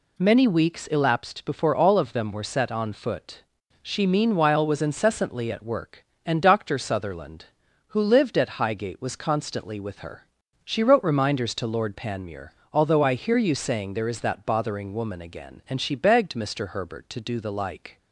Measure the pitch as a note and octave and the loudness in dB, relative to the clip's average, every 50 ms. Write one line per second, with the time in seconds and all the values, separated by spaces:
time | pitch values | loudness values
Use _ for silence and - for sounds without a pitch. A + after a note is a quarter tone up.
0 | _ _ _ - F3+ G3+ A3+ B3+ C4+ A#3 E3+ E3 D#3+ E3+ - - - - - D3 | _ _ _ 0 4 6 6 6 6 6 4 4 2 2 0 -6 -6 -2 0 2
1 | C#3 C3 A#2+ B2 - - - - _ - C#3 - - D#3 C#3+ - D#3 F#3 G#3 F#3+ | 4 2 2 0 -2 -12 -14 -10 _ -8 -6 0 0 0 2 4 4 6 6 4
2 | D3 A#2+ - B2 G#2+ G#2+ G2 G#2 G#2+ - - C#3 B2 A2 A#2 A2+ A2+ G#2+ G2+ - | 2 0 -2 -4 -4 -4 -6 -8 -10 -4 -2 -2 -2 -2 -2 -4 -4 -6 -6 -6
3 | - A#2+ G2 D#2+ _ - - - _ _ _ _ _ _ _ _ _ - - - | -6 -6 -6 -6 _ -18 -20 -20 _ _ _ _ _ _ _ _ _ -8 -2 0
4 | G3+ F#3 F#3 G3+ A3 A#3 G#3+ E3+ D#3 D3+ D3+ D3+ D#3 D3+ D3+ C#3+ D3+ D3+ C#3 - | 2 2 4 2 2 2 2 4 4 4 4 4 2 2 0 0 0 -2 0 2
5 | - A3 A3 - G3 - - B2 A#2 A2+ G2+ - G2+ A2+ A2+ F#2 - _ - - | 0 0 2 0 -6 -4 -4 -6 -4 -4 -6 -8 -6 -6 -6 -6 -6 _ -20 -20
6 | _ _ _ _ _ E3+ E3 D#3+ D3+ F#3+ F#3+ G#3 - - D3+ B2+ - - C3 G#2+ | _ _ _ _ _ -4 -2 4 6 6 6 6 2 -4 -4 -4 0 -2 -2 -2
7 | G2+ G2+ F#2 E2 D2+ D2 D#2+ E2 - _ _ _ _ _ _ _ _ _ - G#3+ | -2 -4 -8 -8 -10 -12 -14 -18 -20 _ _ _ _ _ _ _ _ _ -2 0
8 | G#3 G#3 A#3 - C#4+ A3+ - D#3+ C3 - - - B2 A2 A2 F#2 G#2 F#2+ F2 _ | 2 6 6 6 6 4 2 0 0 0 0 -2 -2 -2 0 -4 -6 -8 -6 _
9 | B2+ B2+ - _ - E3 D3+ D3+ C#3+ - - A#2+ - G2+ G#2+ G#2 G2 G2+ G2 - | -8 -8 -8 _ -2 0 0 0 -2 -6 -8 -8 -8 -8 -10 -8 -8 -8 -10 -10
10 | - - - - _ _ _ _ _ _ _ _ _ - - A3 A3 A#3 C#4 C#4+ | -14 -14 -14 -16 _ _ _ _ _ _ _ _ _ -6 -2 0 6 6 6 6
11 | - F3 D3 C#3 C3+ C#3 D3 B2 A#2+ A2+ - - B2+ A2+ A2 A2+ A2 G#2+ G2+ - | 6 2 2 4 4 2 2 0 -2 -4 -4 -4 -4 -2 -2 -2 -2 -2 -4 -6
12 | - A2 G2 F#2+ F#2+ E2+ D2+ C#2 C#2 - _ _ _ _ - D3+ D#3 C#3+ D#3+ D3+ | -6 -6 -6 -6 -8 -10 -12 -14 -16 -18 _ _ _ _ 0 0 2 4 4 4
13 | C#3+ C3+ C3 A#2+ - - A#3 B3 A3+ F3+ C#3+ - - - B2 G#2+ G2 G2 G2 A2+ | 4 2 0 -2 -2 0 0 2 2 2 0 -2 -2 -2 -2 -2 -4 -4 -4 -4
14 | A2 A#2 A#2+ - - A2+ G2 - _ - A2+ A2 G#2+ A2+ G#2 G2+ G2+ G2 G2 A2+ | -4 -4 -4 -2 -4 -4 -4 -4 _ -2 -2 0 0 -2 -6 -6 -8 -6 -6 -6
15 | A#2 A2 F#2+ F2 E2+ E2+ F2+ E2 C#2 C2+ B1+ - _ - C3 B2+ - - D3 B2 | -6 -6 -8 -10 -12 -14 -14 -14 -14 -14 -18 -20 _ -8 -6 -6 -4 -4 -4 0
16 | - G3 A3+ B3 G#3 - - A#2+ G#2+ G2 - - G#2+ F2+ - G2+ F2 E2 D#2+ - | 4 4 4 4 2 0 -6 -6 -6 -6 -6 -8 -8 -6 -6 -8 -8 -8 -10 -16
17 | - _ - B2 G#2+ - A#2+ A#2 G#2 A2 G2+ G2+ G2 F#2 D#2+ - _ - - _ | -14 _ -12 -10 -6 -6 -6 -4 -4 -6 -4 -4 -4 -6 -6 -10 _ -20 -20 _
18 | _ _ | _ _